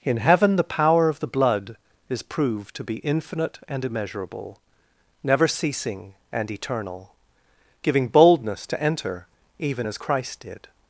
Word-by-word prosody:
In 125 -4 0
heaven 180 - +5
the 175 - +3
power 160 +1 +4
of 155 -1 -4
the - - -4
blood 115 -6 0 0.3
is 125 -3 -4
proved 115 -9 -4
to - - -8
be 110 -1 -6
infinite 160 +3 -3
and 135 -2 -5
immeasurable, 105 -6 -7 0.7
never 140 +4 +4
ceasing 105 - -4 0.2
and 110 -1 -4
eternal, 100 -4 -7 0.7
giving 140 -4 +1
boldness 150 - +6
to - - -5
enter 150 - -2 0.3
even 135 -7 -4
as 105 - -6
Christ 135 -4 -4
did. - - -15
130 Hz, 145 wpm, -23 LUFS, 110-155 Hz, 0.7 s, boldness